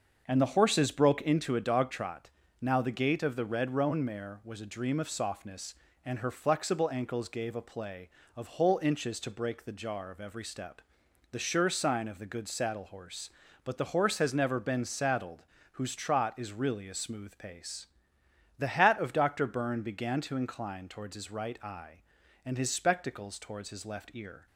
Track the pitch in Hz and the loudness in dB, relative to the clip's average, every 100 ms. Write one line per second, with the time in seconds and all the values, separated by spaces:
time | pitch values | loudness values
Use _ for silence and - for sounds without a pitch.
0 | _ _ - 131 131 190 214 - 135 - | _ _ 2 4 6 8 6 6 2 8
1 | 143 143 156 156 - 120 113 120 131 - | 6 6 4 2 4 0 4 2 2 -2
2 | 98 82 - _ _ _ 123 131 127 117 | -6 -6 -16 _ _ _ 2 2 2 2
3 | 131 160 151 123 110 113 131 131 147 160 | 2 2 0 -2 -2 0 0 2 2 2
4 | 127 104 101 101 110 107 107 113 127 147 | -2 -4 -8 -12 -12 -10 -10 -4 0 0
5 | 156 - 107 98 98 95 - - _ _ | -2 -2 -2 -2 -10 -12 -12 -14 _ _
6 | 127 123 123 - 147 156 - 175 160 131 | -8 -4 -4 0 2 2 2 0 2 0
7 | 120 120 113 117 113 117 - 117 104 92 | -2 -2 -4 -4 -4 -6 -8 -8 -8 -10
8 | 90 _ - - 113 - 170 185 151 147 | -16 _ -16 -14 -12 2 4 4 2 2
9 | 120 110 - 104 117 113 - 104 113 104 | -2 -6 -8 -4 -4 -4 -10 -8 -6 -6
10 | 92 92 104 113 107 - 90 - _ _ | -8 -10 -10 -10 -10 -10 -10 -12 _ _
11 | _ _ _ 120 - 170 180 - 151 120 | _ _ _ -4 0 2 2 2 2 2
12 | 110 95 104 117 107 - 117 107 92 98 | -2 -8 -8 -8 -6 -2 -2 -2 -10 -14
13 | 87 - - - - - - 123 139 170 | -14 -12 -14 -16 -20 -10 -8 -4 0 4
14 | 208 - 151 139 135 127 110 127 117 - | 2 4 2 4 2 2 0 0 -2 0
15 | 139 123 90 82 _ _ _ - 127 - | 0 0 -2 -14 _ _ _ -6 -6 -4
16 | - 143 113 - 113 104 135 107 95 95 | 2 2 2 -4 -8 -2 0 0 -6 -8
17 | - 107 101 - 101 85 - - - _ | -8 -8 -10 -12 -14 -12 -12 -12 -14 _
18 | _ _ _ _ _ - 135 113 196 220 | _ _ _ _ _ -6 -4 6 6 6
19 | 143 156 143 - 135 123 120 120 110 98 | 0 4 2 2 0 0 0 -2 -4 -4
20 | 120 135 - 135 127 - 107 95 92 - | 0 0 0 -2 -2 -4 -8 -8 -10 -10
21 | 104 104 95 107 113 120 107 92 78 82 | -10 -10 -8 -6 -6 -6 -10 -10 -12 -18
22 | _ _ _ _ 131 127 131 - 175 180 | _ _ _ _ -6 -2 0 2 2 2
23 | 135 - 101 - - 104 101 101 107 104 | -4 -6 -10 -10 -10 -10 -8 -10 -8 -8
24 | - 120 98 67 _ | -8 -12 -12 -14 _